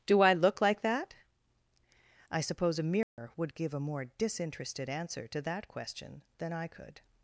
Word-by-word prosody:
Do 200 0 +8
I 190 -1 +11
look 185 +3 +4
like 205 0 +5
that?" 240 - 0 1.2
"I 160 - +1
suppose 165 +4 0
a - - +1
mirror 160 - -1
would 165 -4 -3
give 160 -1 -4
a 145 0 -3
more 145 -3 -4
disinterested 145 - -4
answer 155 -3 -5
to 150 +5 -5
that 170 +7 -4
question - - -10 0.2
than 165 0 -5
I 165 0 -4
could." - - -18
165 Hz, 175 wpm, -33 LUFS, 145-195 Hz, 1.2 s, I